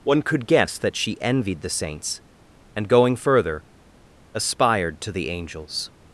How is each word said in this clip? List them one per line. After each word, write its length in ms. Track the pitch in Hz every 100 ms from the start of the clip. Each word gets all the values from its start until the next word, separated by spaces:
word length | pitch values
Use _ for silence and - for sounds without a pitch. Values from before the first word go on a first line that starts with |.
One 200 | 139 147
could 240 | - 151 120
guess 300 | 156 90 -
that 180 | 104
she 260 | - - -
envied 400 | 113 131 101 82
the 80 | 87
saints 520 | - 82 76 - - _ _ _ _ _
and, 140 | 107 104
going 280 | 123 123 123
further, 480 | 143 131 85 78 - _ _ _ _ _ _
aspired 680 | 110 - - 123 107 85 78
to 100 | -
the 180 | 92 71
angels. 640 | 87 82 80 76 - - _ -